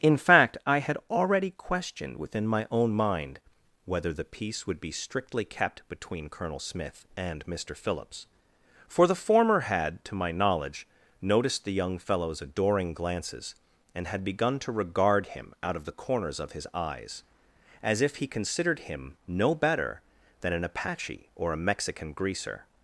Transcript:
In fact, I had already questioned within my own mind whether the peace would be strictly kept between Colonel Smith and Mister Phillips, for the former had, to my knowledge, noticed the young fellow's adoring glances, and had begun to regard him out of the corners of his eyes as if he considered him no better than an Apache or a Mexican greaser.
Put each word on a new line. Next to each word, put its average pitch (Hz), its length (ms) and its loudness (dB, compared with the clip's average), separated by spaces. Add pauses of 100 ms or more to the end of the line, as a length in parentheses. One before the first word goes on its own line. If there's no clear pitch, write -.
In 151 160 8
fact, 156 480 8
I 143 140 4
had 143 180 -4 (140)
already 190 400 2
questioned - 640 -6
within 107 300 -2
my 110 240 2
own 117 200 4
mind 92 480 0 (460)
whether 87 260 -2
the 78 140 -4
peace - 400 -8
would 85 160 -4
be 82 100 -8
strictly - 540 -6
kept - 440 -4
between 80 400 -8
Colonel 78 300 -6
Smith - 460 -8 (100)
and 85 300 -6
Mister 82 300 -8
Phillips, - 500 -6 (600)
for - 180 6
the 180 100 2
former 220 460 4
had, 87 440 -2
to - 100 -8
my 90 160 -2
knowledge, 85 560 2 (340)
noticed 107 460 2
the 101 80 -2
young 92 240 0
fellow's 85 440 -2
adoring 92 520 0
glances, 85 640 -4 (380)
and 90 140 -6
had 98 160 -4
begun 113 360 0
to - 120 -6
regard 101 560 2
him - 340 -14
out 87 140 -2
of 78 80 -8
the 82 80 -8
corners 98 480 -4
of 73 140 -8
his 76 200 -8
eyes 71 500 -6 (580)
as 110 200 2
if 143 160 2
he 135 100 -4
considered 156 500 0
him 69 380 -10 (100)
no 104 300 2
better 120 460 0 (400)
than 87 100 0
an 85 140 0
Apache - 680 -6
or 82 200 -2
a 80 40 -2
Mexican 85 540 -2
greaser. 87 540 -4 (180)